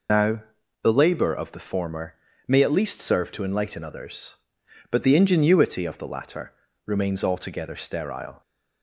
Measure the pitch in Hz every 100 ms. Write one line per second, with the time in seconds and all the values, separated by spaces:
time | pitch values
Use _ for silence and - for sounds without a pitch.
0 | - 107 107 110 - _ _ _ 113 113
1 | 165 156 90 - 82 90 - 95 85 80
2 | 82 _ _ _ - 135 131 160 214 -
3 | - 95 87 - 95 101 107 - 78 69
4 | 67 - - - _ _ _ - _ 120
5 | 135 147 190 175 151 180 127 - 85 -
6 | 67 67 - 78 - _ _ _ - 101
7 | 98 95 98 92 - 87 80 76 - 82
8 | 76 65 62 - _ _ _ _